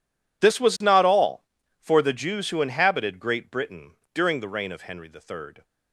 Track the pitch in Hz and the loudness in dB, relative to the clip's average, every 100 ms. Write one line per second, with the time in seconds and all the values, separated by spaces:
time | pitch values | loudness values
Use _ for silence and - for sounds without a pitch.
0 | _ _ _ _ 202 - 247 185 208 190 | _ _ _ _ 4 4 0 2 4 4
1 | 180 196 107 64 _ _ _ _ - 156 | 6 2 0 -4 _ _ _ _ 2 2
2 | 139 127 151 208 185 165 139 127 185 160 | 2 -4 -6 -6 -6 -4 -4 0 0 0
3 | 107 92 113 120 - 123 127 87 71 _ | -6 -6 -6 -6 -6 -10 -8 -12 -20 _
4 | _ - 180 147 107 104 98 85 - 87 | _ -4 -2 -2 -6 -8 -8 -10 -14 -16
5 | 82 78 _ 87 73 73 _ _ _ | -16 -20 _ -12 -12 -20 _ _ _